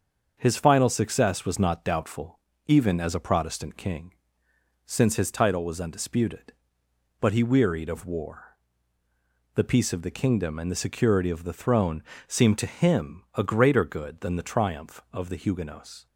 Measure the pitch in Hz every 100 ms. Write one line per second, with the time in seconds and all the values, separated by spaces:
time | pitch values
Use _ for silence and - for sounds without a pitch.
0 | _ _ _ _ 127 - 147 139 127 -
1 | 104 - 107 92 - 87 92 82 - 82
2 | - - 78 _ _ _ - 151 113 87
3 | 85 87 - 87 78 - 80 - 101 78
4 | 87 _ _ _ _ _ _ _ _ -
5 | 113 - 95 - 110 90 85 80 85 -
6 | - 123 110 - - _ _ _ _ _
7 | _ _ 110 104 117 131 107 82 78 80
8 | 92 82 76 80 - _ _ _ _ _
9 | _ _ _ _ _ - 101 123 - 90
10 | 87 - 131 113 85 78 85 90 90 -
11 | 120 98 87 82 85 - - 120 90 80
12 | - - _ - 117 104 - - 175 143
13 | 73 85 _ - 98 110 135 120 82 80
14 | 73 82 87 87 - 120 101 76 82 -
15 | _ - 90 87 107 90 78 76 - -
16 | _